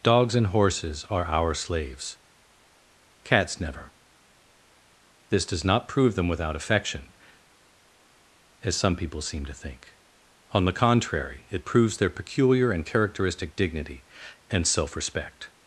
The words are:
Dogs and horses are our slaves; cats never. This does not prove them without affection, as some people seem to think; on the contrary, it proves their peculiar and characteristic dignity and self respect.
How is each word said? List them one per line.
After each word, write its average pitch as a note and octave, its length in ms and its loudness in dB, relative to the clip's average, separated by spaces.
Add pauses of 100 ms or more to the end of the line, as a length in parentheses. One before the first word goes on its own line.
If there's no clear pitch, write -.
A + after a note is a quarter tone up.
Dogs A#2+ 300 6
and A#2 140 2
horses F2+ 640 0
are F2+ 140 0
our D#2+ 280 0
slaves; D2+ 640 -8 (1040)
cats - 380 2
never. D2+ 300 -8 (1400)
This G2 160 2
does E2+ 180 -6
not G2 240 2
prove B2+ 280 2
them F2+ 120 0
without D#2 280 -2
affection, D2+ 580 -2 (1500)
as F2+ 140 -2
some F#2 200 2
people D#2 280 -8
seem D2 220 -8
to C#2 80 -12
think; - 420 -16 (560)
on G2 140 4
the F#2 140 0
contrary, A#2 720 0
it F#2 160 -6
proves A2+ 320 4
their F#2 140 0
peculiar B2+ 580 2
and E2+ 160 -2
characteristic F#2+ 720 -2
dignity D2+ 480 -4 (460)
and F2 180 2
self - 260 -2
respect. - 560 -8 (160)